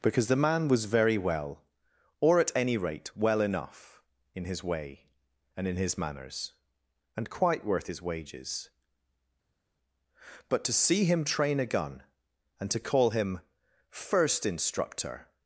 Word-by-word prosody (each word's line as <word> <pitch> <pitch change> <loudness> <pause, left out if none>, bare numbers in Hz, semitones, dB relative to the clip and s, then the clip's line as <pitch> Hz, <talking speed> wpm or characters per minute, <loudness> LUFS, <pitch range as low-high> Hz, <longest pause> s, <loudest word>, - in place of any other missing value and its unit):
Because 110 +1 +2
the 130 - +4
man 155 +3 +2
was 125 -5 +3
very 110 0 +4
well, 75 -7 -3 0.6
or 170 +3 +6
at - - +3
any 125 -1 +2
rate 90 -8 -5
well 110 0 +2
enough, 100 -3 -4 0.3
in 90 -1 -8
his 90 -1 -6
way 80 -6 -6 0.5
and 95 0 -4
in 90 - -2
his 90 0 -1
manners, 70 -7 -6 0.6
and - - -5
quite - - +1
worth - - -1
his - - -8
wages; 80 -7 -7 1.8
but - - +1
to - - 0
see 190 +4 +5
him 170 -3 +2
train 145 -1 +1
a 130 - +1
gun, 70 - -4 0.6
and 100 - -5
to 115 - +1
call 125 +1 +3
him 100 -5 -2 0.5
First - - +1
Instructor! - - -3
105 Hz, 145 wpm, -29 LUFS, 85-125 Hz, 1.8 s, or